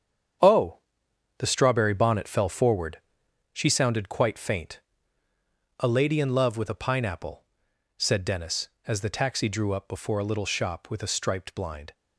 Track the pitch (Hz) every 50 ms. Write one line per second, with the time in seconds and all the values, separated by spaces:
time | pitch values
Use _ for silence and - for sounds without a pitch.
0 | _ _ _ _ _ _ _ _ - 190 226 180 104 85 - _ _ _ _ _
1 | _ _ _ _ _ _ _ _ - - - - 139 127 117 117 110 104 101 95
2 | 117 113 113 101 - - - 113 101 90 - - 127 120 113 90 82 78 78 -
3 | _ _ _ _ _ _ _ _ _ _ _ - - 147 - - 139 120 113 110
4 | 101 - - - 131 113 - - - - 110 90 76 _ - - _ _ _ _
5 | _ _ _ _ _ _ _ _ _ _ _ _ _ _ _ - - 123 117 127
6 | 143 151 156 151 143 135 123 131 131 120 107 113 107 - 107 _ - - 131 131
7 | 120 101 85 - - 78 - - _ _ _ _ _ _ _ _ _ _ _ _
8 | - - 117 101 90 107 98 87 82 82 - - - _ _ _ _ - 113 98
9 | 104 104 - - 139 131 - - - 110 98 110 107 101 98 98 _ _ - -
10 | - - 107 101 101 104 110 104 98 - - - 117 92 85 - - - 113 104
11 | - 101 - - - - 95 95 - - _ - 92 82 78 73 76 - - _
12 | _ _ _